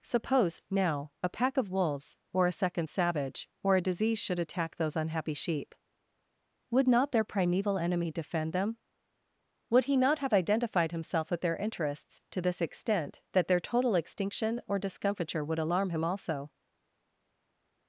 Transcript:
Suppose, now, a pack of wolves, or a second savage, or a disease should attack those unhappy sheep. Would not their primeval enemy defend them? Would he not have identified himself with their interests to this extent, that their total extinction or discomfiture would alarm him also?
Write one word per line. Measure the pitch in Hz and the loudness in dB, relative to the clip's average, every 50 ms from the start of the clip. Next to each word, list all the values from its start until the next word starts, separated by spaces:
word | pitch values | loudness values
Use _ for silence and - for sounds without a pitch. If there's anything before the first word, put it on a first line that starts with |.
Suppose, | - - - 226 - - 262 269 202 170 - - _ _ | -4 -2 -2 -2 0 2 2 4 4 2 0 -6 _ _
now, | 190 190 190 170 151 143 139 147 _ _ | 0 2 2 2 0 -2 -6 -10 _ _
a | - 175 | -6 -6
pack | - - 233 269 - | -2 -2 -2 0 0
of | 277 220 190 | -2 -2 0
wolves, | 180 190 185 156 143 139 - - - _ _ _ - | 0 0 0 0 0 -2 -6 -10 -12 _ _ _ 0
or | 185 180 | 2 2
a | 180 175 | 2 2
second | - 196 180 - 170 160 | 0 -2 0 0 -2 -4
savage, | - - - 175 175 165 156 139 135 - - - _ _ _ | -2 0 0 0 2 2 0 -2 -2 -4 -8 -10 _ _ _
or | - 196 190 | 2 2 2
a | 185 | 4
disease | 175 185 180 175 214 226 226 | 2 0 0 2 0 0 0
should | - - - 180 175 | 0 -2 -2 -2 -2
attack | 170 - - 185 165 165 - | -2 -4 -2 -4 -4 -4 -2
those | - 165 156 - | -2 -2 0 0
unhappy | 165 156 160 156 165 - - 147 | -2 -2 -2 -4 -4 -4 -2 -4
sheep. | - - - 160 147 - _ - _ _ _ _ _ _ _ _ _ _ _ _ _ _ _ _ _ _ _ | -2 -2 -2 -2 -2 -4 _ -16 _ _ _ _ _ _ _ _ _ _ _ _ _ _ _ _ _ _ _
Would | 226 254 262 | 2 4 4
not | 247 240 240 269 285 | 6 4 4 4 2
their | - 226 214 | 2 0 0
primeval | - - 208 180 180 180 185 196 214 196 | 0 0 0 2 2 2 2 2 0 0
enemy | 185 165 175 175 175 165 160 | 0 0 0 0 0 -2 -2
defend | 151 165 156 - - 160 156 160 160 | -4 -6 -6 -4 -4 -2 -2 0 0
them? | 180 196 214 226 _ _ _ _ _ _ _ _ _ _ _ _ _ _ _ _ _ _ _ | 0 0 -2 -4 _ _ _ _ _ _ _ _ _ _ _ _ _ _ _ _ _ _ _
Would | 226 254 254 | 4 4 4
he | 269 277 | 4 2
not | 262 254 269 302 - | 4 4 2 2 0
have | 285 254 220 | 0 2 2
identified | 190 170 185 208 226 233 220 - 185 165 160 | 2 4 2 2 0 0 0 0 0 0 0
himself | 170 165 160 - - 165 160 - | -2 -4 -4 0 -2 -2 0 0
with | 185 165 | -4 -2
their | - 170 165 | 0 -2 -2
interests | - - 160 - - 160 147 143 - - _ - - _ _ | -2 -4 -4 -2 -2 -2 -2 -2 -6 -10 _ -14 -16 _ _
to | - 185 | -6 -2
this | 165 180 180 - | 0 0 0 0
extent, | 175 - - - - - 214 180 147 - - - _ _ - | -4 -4 -4 -6 -2 0 0 0 0 -4 -10 -16 _ _ 2
that | 190 170 | 2 4
their | - 185 180 | 4 2 0
total | - - - 240 262 247 208 | 2 0 0 2 2 4 2
extinction | 175 160 - - - 196 196 - - 226 220 233 240 - | 2 0 -2 -6 -4 -4 -4 -2 -2 -2 -2 -2 -4 -4
or | - 202 196 | -2 -2 -2
discomfiture | 185 196 - - - 196 202 - 170 - - 160 147 | -2 -4 -4 -2 -2 -2 -2 -2 -4 -4 -2 -4 -2
would | 147 160 160 | -2 -2 -2
alarm | 156 156 175 185 196 185 | 0 0 0 0 0 0
him | 170 160 160 | -2 -2 -2
also? | 165 190 202 - - 156 139 143 151 _ _ _ _ _ _ _ _ _ _ _ _ _ _ _ _ _ _ _ _ _ _ _ _ _ _ _ | -2 -2 -4 -4 -4 -4 -4 -6 -10 _ _ _ _ _ _ _ _ _ _ _ _ _ _ _ _ _ _ _ _ _ _ _ _ _ _ _